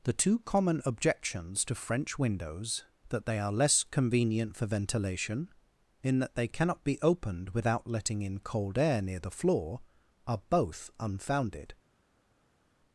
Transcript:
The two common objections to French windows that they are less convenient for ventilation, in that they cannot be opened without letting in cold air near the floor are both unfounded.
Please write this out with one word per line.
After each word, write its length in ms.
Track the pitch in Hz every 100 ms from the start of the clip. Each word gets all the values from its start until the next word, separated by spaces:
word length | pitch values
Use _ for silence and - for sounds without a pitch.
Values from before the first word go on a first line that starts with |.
The 100 | -
two 260 | - 185 226
common 420 | - 202 185 160
objections 760 | 139 117 160 - - 92 85 98
to 100 | -
French 420 | 120 - 117 151 -
windows 680 | 127 95 80 80 113 - - _ -
that 160 | 113
they 140 | - 110
are 140 | 104
less 320 | 104 143 -
convenient 720 | - - 123 120 117 110 110 -
for 100 | 110
ventilation, 880 | 107 101 117 98 90 - 110 175 - _ _ _ _
in 180 | 131 131
that 160 | 131 -
they 120 | 120
cannot 380 | - 170 - -
be 160 | 135
opened 480 | 156 175 107 87 95
without 360 | 117 113 117 120
letting 360 | 113 - 104
in 180 | 101 98
cold 380 | - 113 98 107
air 240 | 160 117
near 180 | 95 92
the 120 | 90
floor 500 | - 175 151 78 117 - _ _ _ -
are 180 | 110 _
both 400 | 175 101 - - -
unfounded. 760 | 110 95 - 143 117 80 - - _ _ _ _ _ _ _ _ _ _ _